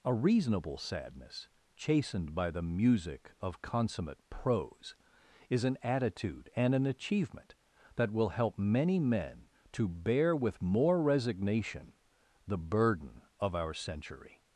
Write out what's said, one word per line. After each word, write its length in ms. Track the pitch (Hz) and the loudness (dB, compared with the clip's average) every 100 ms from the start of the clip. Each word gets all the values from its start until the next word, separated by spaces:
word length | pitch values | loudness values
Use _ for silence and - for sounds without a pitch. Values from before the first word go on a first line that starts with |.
A 100 | - | 0
reasonable 640 | 117 160 226 135 98 80 69 | 2 4 4 4 0 -2 -8
sadness, 680 | - 87 64 64 64 - - _ _ | -6 -8 -8 -14 -16 -18 -18 _ _
chastened 580 | - - 156 - 98 78 | -10 0 2 2 -4 -4
by 160 | 80 87 | -2 -2
the 140 | 85 | -2
music 720 | 85 87 120 113 82 67 - _ | -4 4 4 4 0 -12 -16 _
of 220 | 95 - | -8 -8
consummate 560 | - 120 113 - 80 - _ | -6 -2 -2 -4 -8 -10 _
prose, 680 | - 131 113 71 - - - _ _ _ - - | -6 0 0 -2 -12 -20 -20 _ _ _ -20 -2
is 160 | 123 127 | 0 0
an 100 | 131 | -2
attitude 680 | 117 131 123 - 98 - - - | -2 0 0 -2 -6 -6 -8 0
and 180 | 123 | 2
an 120 | 135 135 | 2 2
achievement 680 | 131 - 208 156 - - - _ _ - - | -2 -2 -2 -2 -8 -20 -20 _ _ -12 -2
that 160 | 117 | 0
will 180 | 110 107 | 2 0
help 280 | 85 113 - | 2 -2 0
many 400 | 101 120 170 185 | 2 4 4 2
men 520 | 135 110 71 58 - _ _ | 2 2 -2 -12 -20 _ _
to 160 | - 104 | -2 -2
bear 440 | 85 90 127 165 | -2 0 2 2
with 280 | 160 117 - | 2 0 0
more 400 | 90 104 156 180 | 0 4 4 4
resignation 920 | 147 143 120 92 98 113 104 - - _ _ _ _ _ - | 4 2 0 -2 0 0 -2 -10 -16 _ _ _ _ _ -6
the 100 | |
burden 680 | 98 80 104 113 92 69 53 _ _ | -4 0 2 4 2 -6 -18 _ _
of 160 | 101 | -2
our 180 | 87 80 | -2 -4
century. 680 | 78 - 78 - 67 - - _ | -6 -8 -10 -10 -16 -18 -20 _